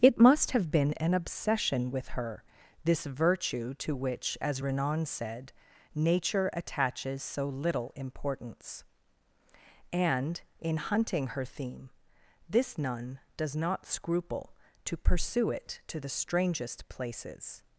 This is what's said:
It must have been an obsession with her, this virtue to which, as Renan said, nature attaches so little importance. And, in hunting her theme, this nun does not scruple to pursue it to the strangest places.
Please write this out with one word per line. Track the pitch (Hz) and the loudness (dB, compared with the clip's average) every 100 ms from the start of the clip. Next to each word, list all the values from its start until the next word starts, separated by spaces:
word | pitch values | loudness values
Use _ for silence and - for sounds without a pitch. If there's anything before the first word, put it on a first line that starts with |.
It | 262 233 | 8 10
must | 233 294 - | 8 8 2
have | 240 165 | 0 2
been | 151 143 | 2 2
an | - 165 | 0 0
obsession | 180 170 - - 220 - 127 123 | 0 -2 -4 -2 0 0 -2 -2
with | 135 - | -4 -2
her, | - 117 110 - - - - | -2 -2 -8 -16 -20 -20 -4
this | 165 165 | 0 0
virtue | 143 131 165 185 - 127 120 | -2 0 2 2 -2 -4 -6
to | 143 - | -6 -4
which, | 127 131 123 - - | -2 -2 -4 -6 -4
as | 147 135 | -4 -2
Renan | 139 135 139 156 | -2 0 0 -2
said, | 160 - 110 117 131 - - - _ | -4 -4 -6 -8 -14 -20 -20 -20 _
nature | 151 160 175 - 202 190 | 0 2 2 2 0 0
attaches | - - - 131 - 135 135 | -4 -8 -2 -2 -2 -6 -6
so | - - 143 | -6 -4 -4
little | 131 160 147 120 | -2 -2 -2 -4
importance. | - 135 - 143 135 123 - - - - _ _ _ _ _ _ - - - - | -8 -10 -4 -4 -4 -8 -12 -16 -16 -18 _ _ _ _ _ _ -20 -20 -20 -6
And, | 175 175 127 143 170 - _ | 0 2 2 0 -4 -10 _
in | 165 160 | -2 -2
hunting | - 214 226 165 127 | 0 0 2 0 -2
her | - | -4
theme, | 127 - 127 131 135 - _ - - _ - | -6 -6 -8 -8 -16 -20 _ -20 -20 _ 0
this | 208 262 - | 0 0 -2
nun | 139 120 123 135 _ - | -2 -2 -8 -10 _ -6
does | 156 | -4
not | 147 165 190 - | -2 -2 -4 -6
scruple | - - 175 - 117 - - - _ - | -8 -2 -2 -2 -8 -8 -20 -20 _ -8
to | 165 | 2
pursue | - 175 - 240 196 | 6 6 4 0 0
it | 117 - - - | -2 -8 -16 -10
to | 156 | -8
the | 139 | -6
strangest | - - 175 185 165 117 - - | -8 -2 0 0 -2 -6 -10 -16
places. | - 123 113 - - - - _ | -8 -8 -8 -12 -12 -14 -16 _